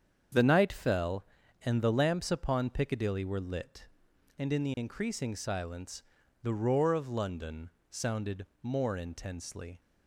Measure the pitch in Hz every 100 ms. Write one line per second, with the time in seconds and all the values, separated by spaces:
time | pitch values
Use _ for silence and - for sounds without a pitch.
0 | _ _ _ 120 123 165 202 - - 95
1 | 85 98 - _ _ _ 127 120 113 117
2 | 151 175 - 175 - 127 123 - 143 123
3 | 107 98 95 98 90 90 - - - _
4 | _ _ _ - 139 147 143 127 117 -
5 | 226 - 120 104 - 95 85 87 92 -
6 | _ _ _ _ 117 107 117 135 160 160
7 | 135 117 101 85 80 78 82 _ _ -
8 | 120 110 101 95 98 _ 120 135 123 95
9 | 85 85 98 87 - 98 87 87 _ _